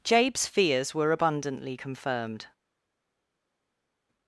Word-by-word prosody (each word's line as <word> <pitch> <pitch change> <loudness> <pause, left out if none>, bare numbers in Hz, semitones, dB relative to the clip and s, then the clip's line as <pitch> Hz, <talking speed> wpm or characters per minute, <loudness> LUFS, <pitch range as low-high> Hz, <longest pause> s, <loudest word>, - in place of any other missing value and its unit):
Jabe's 235 +3 +4
fears 145 -8 +2
were 155 0 +2
abundantly 145 -5 -1
confirmed. 125 -4 -6
145 Hz, 70 wpm, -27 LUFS, 130-165 Hz, -, Jabe's